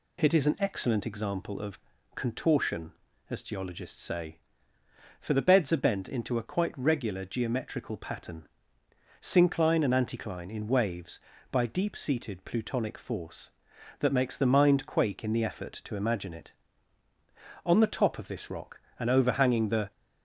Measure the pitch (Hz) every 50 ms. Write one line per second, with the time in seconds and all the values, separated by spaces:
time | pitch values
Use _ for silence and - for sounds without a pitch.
0 | _ _ _ - - 143 156 156 131 147 160 - 196 196 - - - 127 113 107
1 | - 107 101 104 107 101 101 95 - - 101 - 104 104 98 - _ _ _ _
2 | _ _ _ - - 123 113 - - 165 156 135 - - - 87 82 80 _ _
3 | _ _ _ _ _ _ 127 - - - 104 95 95 92 87 - 90 - - -
4 | - - 92 85 82 80 78 _ _ _ _ _ _ _ _ _ _ _ _ _
5 | - - - _ - - 143 131 131 - 185 196 156 - 170 139 - 131 107 98
6 | 95 - - 123 113 - 123 117 110 - - 180 170 - - 139 123 151 160 139
7 | 120 107 92 95 95 92 - 123 120 113 117 131 131 - - 123 - - 110 -
8 | - - 117 - - - 85 80 85 _ _ _ _ _ _ _ _ _ _ _
9 | _ _ - _ - - - 185 175 175 - - 160 160 165 165 156 127 127 131
10 | 127 - - - - 107 92 90 87 92 110 107 107 107 123 131 110 95 87 87
11 | 85 - - - _ - - - _ _ - 127 123 113 _ 180 202 208 - -
12 | - - 135 117 - - 98 90 _ - - 117 110 - - 127 113 107 - -
13 | - - 120 92 82 80 - - - - _ _ _ _ _ - - - - _
14 | - 139 143 123 131 - - - 139 123 131 143 143 147 139 135 - - - 165
15 | 127 104 98 - - 107 110 113 113 104 - - - - - - _ - 113 98
16 | 101 113 117 113 - 92 82 82 - - _ _ _ _ _ _ _ _ _ _
17 | _ _ _ _ _ _ _ - - - - - _ 180 175 214 226 - - -
18 | 160 135 - - 101 - 101 90 - - 92 85 - - - - _ _ _ -
19 | 120 117 127 135 123 123 110 135 135 127 120 113 110 104 113 110 104 98 _ _
20 | _ _ _ _